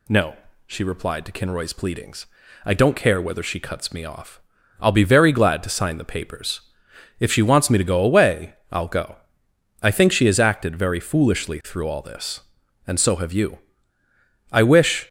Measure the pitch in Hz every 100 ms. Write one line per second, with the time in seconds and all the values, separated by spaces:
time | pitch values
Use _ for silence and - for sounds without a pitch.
0 | - 107 80 - - _ _ - 95 90
1 | 90 80 80 - 92 87 82 - 98 85
2 | 50 - - _ _ - - 98 135 -
3 | 123 95 85 87 - 92 - - - 85
4 | 80 76 - - _ _ _ _ 110 104
5 | 95 135 160 127 101 78 95 - 92 80
6 | 87 85 - - - - _ _ _ -
7 | - _ 110 - 107 143 - 110 90 90
8 | 104 185 135 78 82 _ _ 87 85 90
9 | 82 - _ _ _ _ _ _ 107 -
10 | 185 - 117 98 110 104 87 85 92 87
11 | - 156 131 90 - 73 - - 78 73
12 | - - - - _ _ _ _ - 92
13 | - 92 85 92 104 - _ _ _ _
14 | _ _ _ _ _ 113 113 165 160 -
15 | -